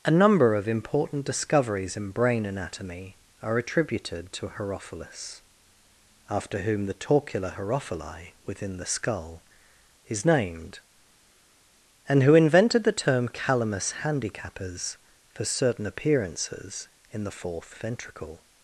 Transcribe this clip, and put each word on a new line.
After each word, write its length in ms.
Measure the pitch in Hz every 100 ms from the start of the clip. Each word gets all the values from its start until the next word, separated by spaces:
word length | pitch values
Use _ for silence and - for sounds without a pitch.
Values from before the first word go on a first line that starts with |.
A 80 | -
number 440 | 165 202 202 120
of 120 | 104 104
important 600 | 113 - 143 160 143 139
discoveries 680 | 127 - 151 120 101 92
in 140 | 104 101
brain 340 | 95 123 117 101
anatomy 680 | 98 85 - 95 87 95 - _ _
are 160 | 110 117
attributed 760 | 120 - 151 110 - 85 87
to 200 | - 95
Herophilus, 880 | - 101 92 - 85 78 - - - _ _ _ _ _ _ _ _ -
after 360 | 104 - 104
whom 240 | 98 104 98
the 80 |
torcular 600 | - - 147 - 107 92 90
herophili 760 | 101 135 - 85 78 78 85 _ -
within 320 | 98 101 92
the 80 | 87
skull 580 | - - 101 82 82 _ _ _ _ _ _ -
is 180 | 110
named, 560 | 160 151 95 82 85 - _ _ _ _ _ _ _ _ _ _ _ _ -
and 160 | 139
who 100 | 131
invented 520 | 160 160 170 233 233 214
the 80 |
term 340 | 180 - 127 123
calamus 680 | - - 127 113 98 - -
handicappers 920 | 156 147 107 - - - 95 87 - - _ _ _
for 100 | -
certain 420 | 107 - 127 113 104
appearances 1000 | - 147 143 92 - - - - - - _ _
in 140 | 107 101
the 60 |
fourth 420 | - 90 82 - -
ventricle. 680 | 113 120 - - - 80 _ _